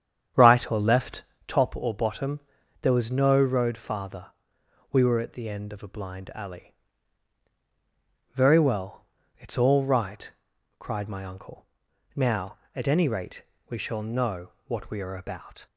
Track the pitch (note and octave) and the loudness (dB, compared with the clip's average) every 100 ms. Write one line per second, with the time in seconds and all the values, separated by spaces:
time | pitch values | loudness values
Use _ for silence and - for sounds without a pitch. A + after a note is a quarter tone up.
0 | _ _ _ - A#2+ A#2+ - A2 G#2 B2 | _ _ _ 8 8 8 2 -2 4 2
1 | - - _ _ - - B2+ - C3+ G#2+ | 2 -14 _ _ -2 0 0 0 -4 -2
2 | A2 - C#3 D3 _ _ _ _ C3+ B2 | -4 -2 -6 -6 _ _ _ _ 2 2
3 | A2+ B2+ C#3 C3+ C3+ B2+ A#2+ A2+ - G#2 | 0 0 4 4 4 2 0 -4 -6 -6
4 | G2 F#2 - _ _ _ _ _ _ C3+ | -6 -10 -14 _ _ _ _ _ _ 2
5 | B2 A#2 A#2 - A2+ G#2 G#2 G#2 G2+ - | 4 2 -2 -8 -8 -6 -8 -10 -10 -8
6 | F#2+ F#2 F#2 - G2 F2+ - _ _ _ | -8 -8 -10 -10 -10 -12 -16 _ _ _
7 | _ _ _ _ _ _ _ _ _ _ | _ _ _ _ _ _ _ _ _ _
8 | _ _ _ B2+ C3 D#3+ D3 G#2 F#2+ - | _ _ _ 2 4 6 4 0 -6 -14
9 | _ _ _ _ - - B2 C#3 C3+ B2+ | _ _ _ _ -10 0 2 4 2 0
10 | F#2+ - - _ _ _ _ _ - G#2+ | 0 -10 -16 _ _ _ _ _ -6 -4
11 | G#2 G2 F#2+ F#2 - - _ _ _ _ | -4 -6 -8 -10 -14 -18 _ _ _ _
12 | _ - B2+ G#2+ F#2+ - _ C#3+ C3 D#3+ | _ -2 0 0 -4 -12 _ -4 0 2
13 | D#3 G#2 F2+ - _ _ _ A2+ - A2 | 2 -2 -6 -14 _ _ _ -8 -6 -6
14 | G#2+ B2 A#2+ F#2 F2+ _ _ A2+ - G#2 | -4 -2 -2 -4 -12 _ _ -6 -6 -8
15 | F#2 F#2+ - F2+ - - - | -6 -8 -8 -10 -12 -20 -20